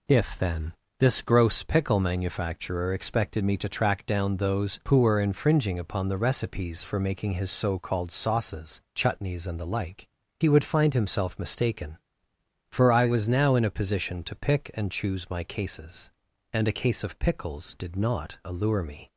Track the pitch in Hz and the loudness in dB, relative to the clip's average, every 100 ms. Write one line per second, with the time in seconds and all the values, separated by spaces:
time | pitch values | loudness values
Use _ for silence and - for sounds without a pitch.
0 | - 131 - - 90 82 80 - _ _ | 4 2 2 -4 -2 -2 -6 -10 _ _
1 | 135 - - 120 113 - - 165 147 104 | 4 4 4 4 6 2 2 0 2 2
2 | 90 92 90 - 85 80 - 87 90 95 | 2 0 -2 -4 -6 -6 -6 -2 -2 -2
3 | - 113 104 110 98 98 101 - 107 98 | 0 0 0 0 0 0 -2 0 0 0
4 | - 101 98 98 98 98 101 - - 135 | -2 0 0 0 0 0 -2 -4 2 4
5 | 120 107 101 95 151 156 104 90 85 101 | 6 4 0 0 2 2 2 -4 -4 -4
6 | 95 95 117 - 113 - 87 82 - 101 | -2 0 0 0 -2 -4 -4 -4 -2 -2
7 | 98 98 104 92 98 - 107 95 - 92 | -2 -2 -4 -2 0 0 0 -2 -2 -4
8 | 87 - 113 113 110 82 80 - _ - | -2 -2 0 0 -2 -6 -12 -14 _ -2
9 | 123 - 95 90 85 82 85 113 85 - | -2 -2 -6 -6 -6 -6 -4 -4 -6 -12
10 | - _ _ _ 156 147 - 156 151 131 | -20 _ _ _ 4 4 4 2 2 2
11 | 104 - 95 - - - 120 - 76 78 | 0 0 -2 -4 -4 0 -2 -2 -10 -12
12 | _ _ _ _ _ _ _ - 127 120 | _ _ _ _ _ _ _ 2 4 6
13 | 123 120 107 127 143 127 110 - 95 98 | 4 2 2 2 4 4 2 0 -2 0
14 | - 90 - - - 143 - - 101 - | -2 -6 -8 -4 0 0 -2 -6 -4 -2
15 | 101 95 - 87 85 - 95 - 82 - | -2 -4 -4 -8 -6 -6 -4 -6 -8 -12
16 | - _ _ _ _ 110 110 - 127 - | -12 _ _ _ _ 0 0 0 0 0
17 | 98 - 175 - 85 73 - - 85 90 | -2 0 0 0 -6 -8 -12 -10 -6 -2
18 | 110 104 - - 92 90 107 107 80 73 | 0 -2 -6 -14 -10 -4 0 0 -4 -10
19 | - | -18